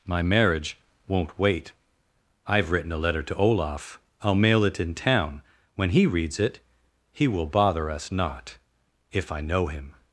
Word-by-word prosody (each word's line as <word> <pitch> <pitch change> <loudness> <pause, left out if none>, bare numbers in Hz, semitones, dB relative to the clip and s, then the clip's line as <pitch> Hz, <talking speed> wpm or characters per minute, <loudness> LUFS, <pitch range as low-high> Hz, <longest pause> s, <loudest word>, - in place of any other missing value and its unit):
My 90 -3 -2
marriage 85 -5 +2 0.3
won't 90 -6 -2
wait. 95 -4 +1 0.8
I've 80 - +2
written 85 -2 -1
a 80 - -4
letter 80 0 0
to - - -7
Olaf; 95 -9 0 0.2
I'll 100 -2 +1
mail 110 +2 +5
it 100 - -1
in 85 -2 -4
town. 85 - +1 0.3
When 95 -2 -1
he 190 - +6
reads 80 - -2
it - - -1 0.5
he 150 -2 +1
will 85 -10 -2
bother 80 -2 +2
us 75 +4 -8
not 90 -7 -5 0.5
if - - -3
I 75 -2 -5
know 90 +4 -1
him. 70 -1 -11
85 Hz, 165 wpm, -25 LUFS, 80-100 Hz, 0.8 s, he